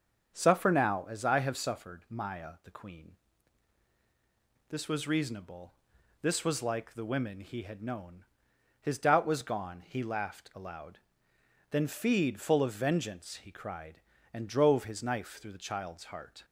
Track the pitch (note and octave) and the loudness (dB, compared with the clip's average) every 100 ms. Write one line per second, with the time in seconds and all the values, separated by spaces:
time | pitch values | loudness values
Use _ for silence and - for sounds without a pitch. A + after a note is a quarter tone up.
0 | _ _ _ - E3 F3+ G3+ D#3+ A2+ G2 | _ _ _ 4 6 6 6 6 4 2
1 | F#2+ A2 B2 C3+ C3+ B2 - A2 - E2+ | -4 -2 2 2 2 -4 -4 -6 -8 -16
2 | _ A2+ G2+ F#2 D#2+ E2+ - - G2+ E2 | _ -6 -6 -6 -12 -14 -18 -16 -14 -14
3 | - F2+ _ _ _ _ _ _ _ _ | -18 -20 _ _ _ _ _ _ _ _
4 | _ _ _ _ _ _ _ D#3 - D3+ | _ _ _ _ _ _ _ -8 -2 -2
5 | C#3+ D#3 C#3+ A2 F#2 F2+ F2+ _ _ _ | 2 2 2 -4 -10 -16 -16 _ _ _
6 | _ _ D3 - E3 D3+ A#2+ A2+ - A#2 | _ _ 0 2 0 0 0 -2 -4 -8
7 | A2 C3+ A#2 G2 G2 A#2+ G2 G2+ A2+ A#2 | -2 0 -2 -6 -10 -10 -8 -8 -6 -6
8 | F2 F2+ - _ _ _ _ _ - C3+ | -8 -18 -20 _ _ _ _ _ -4 2
9 | D3 D#3 D#3 D3+ B2+ A2 F2+ F2 - C3 | 6 6 6 -2 0 -2 -2 -10 -8 -6
10 | A2+ A2 G2+ - - G2 F#2 E2 D2+ F2+ | -2 -2 -4 -8 -18 -12 -10 -10 -12 -18
11 | _ _ _ _ _ _ _ D3 D3+ - | _ _ _ _ _ _ _ 0 0 0
12 | A#3 A3+ C#3+ G2+ - D3+ C3 G2+ C3 E3+ | 2 4 4 0 2 4 4 2 2 2
13 | A2 F2+ - - G#2 - A2 E2+ D#2+ - | 0 -10 -12 -14 -14 -10 -8 -8 -12 -18
14 | _ _ _ A#2 A2 A#2 D3+ C3 A2+ G#2+ | _ _ _ -8 -2 6 6 6 0 -6
15 | B2 A#2+ F#2 - G#2+ F#2+ - G2+ F#2 E2 | -2 -2 -4 -12 -14 -12 -6 -6 -6 -10
16 | - E2+ C#2+ - - | -12 -12 -12 -18 -20